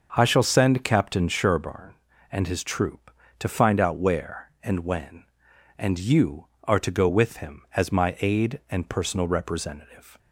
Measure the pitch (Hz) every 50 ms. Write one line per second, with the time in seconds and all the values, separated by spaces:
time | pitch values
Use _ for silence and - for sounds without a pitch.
0 | _ _ - - 120 120 - 135 117 - - 139 127 131 131 131 - - 113 101
1 | - - - 95 87 85 - - - 101 87 78 76 73 - - 90 98 - _
2 | _ _ _ _ _ _ - 101 92 85 90 85 - - - - 107 85 - -
3 | _ - _ _ _ _ _ _ - - - - 120 110 104 101 95 87 80 80
4 | 90 95 87 78 - - - - - _ _ _ - 120 101 87 85 87 90 82
5 | 71 - 85 82 _ _ _ _ _ _ _ _ _ _ _ - 113 101 95 87
6 | 90 110 147 165 117 73 73 78 - _ _ _ - - 107 95 - 98 90 98
7 | 92 90 87 107 117 - - - - 76 73 - _ _ - 95 92 - 101 95
8 | 90 90 87 - - 101 104 107 113 113 147 - _ _ - 92 87 - - 98
9 | 87 - - 92 90 85 87 82 - - 85 80 - 76 73 73 - - - -
10 | - - - _ _ _